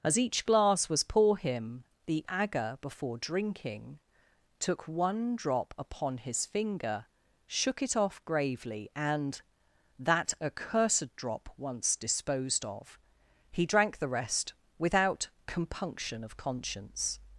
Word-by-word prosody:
As 155 +8 +5
each 245 -1 +2
glass 205 -5 +6
was 155 -2 +5
pour 210 -1 +6
him, 120 -5 -4 0.2
the 155 -1 -1
aga, 185 - -1
before 140 -4 -6
drinking, 150 - -4 0.6
took 180 -2 -1
one 190 +9 0
drop 135 - -1
upon 140 -1 -5
his 120 0 -1
finger, 180 - -3 0.4
shook 260 -1 0
it 265 -3 +1
off 205 -3 +1
gravely, 125 -9 -2
and, 150 -1 -1 0.6
that 165 +6 +4
accursed 160 - +2
drop 115 -4 -6
once 130 -5 +1
disposed 130 +3 +1
of, - - -11 0.5
he 175 - +1
drank 210 +2 +5
the 150 - -2
rest 120 -3 0 0.2
without 190 +3 +3 0.2
compunction 165 - -5
of 110 - -14
conscience. 105 - -3
150 Hz, 120 wpm, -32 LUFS, 125-195 Hz, 0.6 s, glass